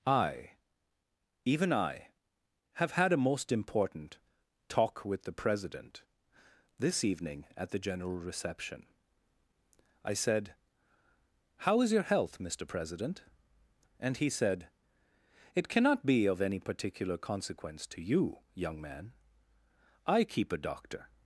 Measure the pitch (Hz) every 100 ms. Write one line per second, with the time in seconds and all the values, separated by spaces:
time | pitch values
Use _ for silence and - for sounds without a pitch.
0 | - 135 82 62 - - _ _ _ _
1 | _ _ _ _ 127 151 185 127 85 -
2 | - _ _ _ _ _ _ - 170 -
3 | 185 165 127 139 - 113 104 110 95 78
4 | 76 - _ _ _ _ _ - - -
5 | 101 95 - 85 113 104 92 67 58 -
6 | _ _ _ _ - _ _ - 113 -
7 | 107 82 82 71 - - 92 101 98 92
8 | 90 90 87 - 87 82 - - - _
9 | _ _ _ _ _ _ _ _ _ _
10 | 101 101 - 110 101 - _ _ _ _
11 | _ _ _ _ _ _ - 226 240 220
12 | - 202 90 - 90 - 87 92 80 85
13 | 120 190 - _ _ _ _ _ _ _
14 | 127 127 147 - 107 92 85 _ _ _
15 | _ _ _ _ - - - 233 262 294
16 | 135 127 98 90 98 95 - 95 101 -
17 | 92 87 - 101 - - 80 78 - -
18 | 85 160 143 - _ 95 82 78 76 69
19 | 104 - _ _ _ _ _ _ _ _
20 | - 214 220 - 101 82 76 69 - -
21 | - _